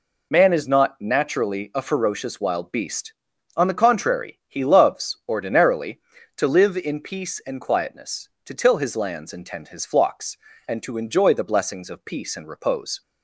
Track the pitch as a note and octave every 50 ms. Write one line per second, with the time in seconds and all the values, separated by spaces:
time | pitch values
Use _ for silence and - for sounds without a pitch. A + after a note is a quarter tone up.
0 | _ _ _ _ _ _ C#3 E3+ F#3+ F#3+ F3 D#3 A#2 B2 C3+ C#3 C3+ - - _
1 | G#2 G#2 B2 C#3 D3 D3 - C#3 A#2 G2+ G2+ G2 G#2 - - C3+ - - D#3 C3
2 | A2+ G#2+ G#2 - - A#2+ - - G2+ F#2+ F2 F2 F2 _ - A#2+ F#2+ D#2 - -
3 | - - _ _ _ _ _ _ _ _ _ E3 F3 F#3+ F#3 F#3 A3 A#3+ A#3+ -
4 | - B2+ G2 D2 G#1 G#1 _ _ _ _ _ C#3 C3 C3+ F3 F#3+ C#3 G#2 F#2+ -
5 | - - - _ _ - A2+ G#2 F#2 F#2+ A2 D#3 F3 C3+ F#2+ D#2 D2 F2 C3 _
6 | _ _ _ - - _ _ - D#3 C3+ C#3 F3 G3 G#3 F3 F#3 - D3+ D3 D3
7 | D3+ - F#3+ F#3+ F#3 F3 - - _ C3+ C3+ B2+ - - A2+ F#2 - - _ -
8 | - - - - - _ _ _ _ - C#3 - - B3 A#3 D#3 C#3+ A#2+ - A2+
9 | G#2 F#2+ F2 D#2 D#2 E2 - F2+ F2 - - E2+ D2+ - F2+ E2+ - - - C#3+
10 | F#2+ C#2 - _ - - - _ _ - - _ _ - A#2 A2+ - - A#2+ A2+
11 | A2+ A2+ A#2+ F3+ G3+ F#3 C#3 - G2 F2 G#2+ G2+ F#2 - - F#2 F2+ - F2+ -
12 | _ - - C#3 G2 - - F#2 D#2+ D2+ D2+ _ - B2 F#2 C#2+ - - - -
13 | _ _ _ _